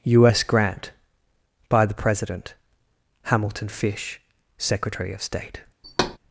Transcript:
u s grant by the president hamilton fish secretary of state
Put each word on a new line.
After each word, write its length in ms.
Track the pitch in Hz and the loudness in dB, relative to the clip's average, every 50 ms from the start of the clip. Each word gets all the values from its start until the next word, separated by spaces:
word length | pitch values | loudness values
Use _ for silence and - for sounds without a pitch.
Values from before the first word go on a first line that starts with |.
| _ | _
u 240 | 120 120 117 120 | 6 8 8 8
s 200 | 120 110 - - | 8 6 4 0
grant 460 | - 117 110 107 95 - - - - _ _ _ _ _ _ _ _ _ _ _ _ _ _ _ _ | 0 2 2 2 0 -2 -8 -14 -18 _ _ _ _ _ _ _ _ _ _ _ _ _ _ _ _
by 160 | 120 113 110 | 4 4 4
the 80 | 104 | 2
president 600 | 104 - - 113 107 - 110 - 92 - - - - _ _ _ _ _ _ _ _ _ _ _ _ _ | 0 -2 0 0 0 0 -4 -8 -8 -10 -12 -16 -20 _ _ _ _ _ _ _ _ _ _ _ _ _
hamilton 440 | _ - 120 110 104 101 101 - 110 | _ -2 0 0 0 -2 -6 -8 -10
fish 540 | 101 - - - 104 101 - - - - - _ _ _ _ _ _ _ _ | -10 -6 -4 -4 -4 -4 -6 -10 -12 -14 -16 _ _ _ _ _ _ _ _
secretary 560 | - - 107 98 - 107 - - 92 95 98 | -4 -2 -2 -2 -2 -6 -6 -6 -8 -8 -8
of 100 | 98 | -10
state 440 | - - - 90 - - - - - _ _ _ _ - _ - - - - - _ _ | -10 -8 -8 -10 -10 -10 -18 -20 -20 _ _ _ _ -8 _ -4 -4 -4 -6 -16 _ _